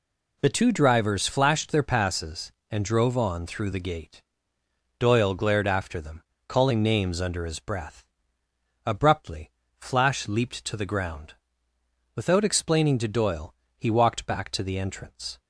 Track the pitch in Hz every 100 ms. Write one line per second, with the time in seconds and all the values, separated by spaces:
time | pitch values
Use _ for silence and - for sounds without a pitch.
0 | _ _ _ _ 143 - 240 190 139 120
1 | 107 98 - - 139 151 - 156 - 123
2 | 95 - 80 80 - _ _ 107 98 113
3 | 123 123 107 85 85 - 104 95 90 82
4 | 78 - _ _ _ _ _ _ _ _
5 | 120 120 101 92 107 104 101 95 - 87
6 | 76 78 _ _ - 127 131 113 107 110
7 | 92 85 90 87 85 80 - 98 78 -
8 | _ _ _ _ _ _ _ _ - 104
9 | 147 151 - 78 76 _ _ _ - 127
10 | 135 131 - 104 123 - - 107 95 101
11 | 87 73 78 - _ _ _ _ _ _
12 | _ - 143 185 208 - - 160 151 127
13 | 110 113 107 82 78 _ _ _ 117 110
14 | 117 - - 95 95 - 95 95 95 -
15 | - _ - -